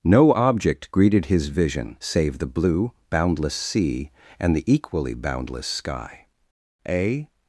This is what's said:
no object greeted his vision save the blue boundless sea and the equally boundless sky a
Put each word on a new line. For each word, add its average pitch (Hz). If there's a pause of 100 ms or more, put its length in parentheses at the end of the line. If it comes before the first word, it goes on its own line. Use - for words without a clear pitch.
no 127
object 113
greeted 98
his 80
vision 71
save 76
the 80
blue 85 (160)
boundless 80
sea 73 (280)
and 82
the 76
equally 78
boundless 64
sky - (640)
a 110 (180)